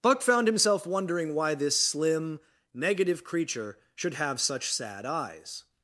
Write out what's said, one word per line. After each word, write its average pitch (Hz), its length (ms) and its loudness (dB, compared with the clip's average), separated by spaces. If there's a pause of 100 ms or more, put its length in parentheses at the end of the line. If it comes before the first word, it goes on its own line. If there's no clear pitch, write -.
Buck 254 220 4
found 240 240 4
himself 208 400 4
wondering 175 480 -2
why 156 180 2
this 143 260 0
slim, 160 600 0 (340)
negative 180 500 0
creature 127 540 -4 (180)
should 170 200 -4
have 143 260 -2
such - 300 -2
sad 107 360 -6
eyes. 117 600 -8 (180)